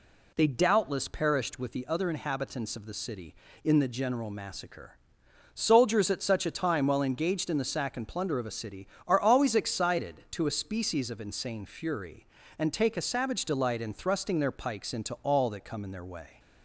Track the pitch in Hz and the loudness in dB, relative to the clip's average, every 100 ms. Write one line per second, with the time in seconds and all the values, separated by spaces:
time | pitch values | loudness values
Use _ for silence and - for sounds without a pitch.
0 | _ - _ - 156 123 175 214 170 139 | _ -20 _ 2 2 4 4 4 2 -4
1 | - - 156 143 120 - 123 127 123 170 | -4 0 2 2 -2 -6 -6 -4 -2 -2
2 | 185 156 151 135 135 127 110 113 104 104 | 0 -2 -4 -4 -4 -4 -6 -8 -10 -10
3 | - 101 82 - - - 156 151 135 120 | -8 -8 -12 -16 -20 -4 4 4 4 -2
4 | 131 123 110 101 98 - - - 62 - | -2 -2 -6 -8 -10 -12 -14 -16 -18 -20
5 | _ _ _ _ - - - 226 247 220 | _ _ _ _ -20 -8 6 8 8 4
6 | 185 190 - 190 170 - 180 160 139 139 | 2 0 2 2 2 0 0 2 2 2
7 | 139 127 165 190 - 151 131 156 139 - | 0 0 0 -2 0 0 0 -2 -4 -6
8 | 107 175 190 135 110 - 104 95 98 - | -6 -4 -2 -2 -4 -8 -10 -10 -16 -18
9 | - 190 202 254 277 208 - - 175 175 | 2 4 6 6 6 4 0 0 0 0
10 | 92 78 - - 156 - - 220 220 151 | -2 -12 -12 -2 0 0 -4 -4 -2 -2
11 | 117 107 104 - 123 113 98 - 160 123 | -2 -6 -8 -6 -6 -6 -10 -8 -6 -4
12 | 87 78 _ - - - 156 - 220 208 | -8 -14 _ -20 -20 -2 -2 2 0 0
13 | - 247 262 226 - 135 127 117 113 - | -4 -2 -2 -2 -2 0 0 0 -4 -4
14 | 180 196 - 170 139 - 123 104 - 117 | -2 -2 0 0 0 -2 -6 -6 -6 -6
15 | - - 139 143 123 101 - 107 101 95 | -6 -4 2 2 2 -2 -8 -8 -8 -8
16 | 92 87 76 - _ _ | -10 -12 -14 -20 _ _